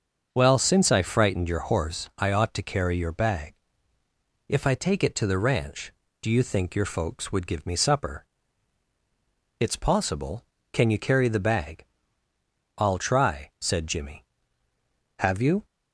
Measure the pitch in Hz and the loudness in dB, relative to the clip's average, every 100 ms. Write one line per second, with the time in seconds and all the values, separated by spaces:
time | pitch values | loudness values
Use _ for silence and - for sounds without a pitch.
0 | _ _ _ 123 127 135 - 190 185 107 | _ _ _ 2 4 4 4 4 4 2
1 | 87 - 104 90 87 82 - 110 78 82 | 2 2 2 2 -2 -2 0 0 0 -6
2 | - - 101 101 110 - - 98 90 90 | -12 -4 0 2 0 -4 -4 -2 0 0
3 | 82 82 110 90 78 _ _ _ _ _ | -4 -2 -2 -2 -8 _ _ _ _ _
4 | _ _ _ _ - 143 139 131 180 196 | _ _ _ _ -4 -2 0 -2 0 0
5 | 135 - 104 95 117 120 73 - - _ | 0 0 0 2 2 0 -4 -12 -16 _
6 | _ _ 110 117 123 101 90 101 101 - | _ _ 0 0 2 0 0 -2 -2 -2
7 | 82 - - 98 87 82 90 87 - 147 | -4 -6 -4 -4 -2 -6 -4 0 2 2
8 | 71 67 _ _ _ _ _ _ _ _ | -2 -10 _ _ _ _ _ _ _ _
9 | _ _ _ _ _ _ 113 - 139 196 | _ _ _ _ _ _ -4 -2 0 0
10 | - 76 71 104 _ _ _ - 117 107 | 0 -6 -6 -10 _ _ _ 0 2 2
11 | - 131 123 110 101 110 80 82 _ _ | 2 2 2 0 0 -2 -4 -16 _ _
12 | _ _ _ _ _ _ _ - 104 92 | _ _ _ _ _ _ _ -2 0 0
13 | - 127 127 71 - _ - 90 80 85 | 0 2 2 -2 -14 _ -4 -2 -2 -6
14 | 73 69 _ _ _ _ _ _ _ _ | -6 -14 _ _ _ _ _ _ _ _
15 | _ - 95 95 131 196 - _ _ | _ -2 0 2 0 0 -4 _ _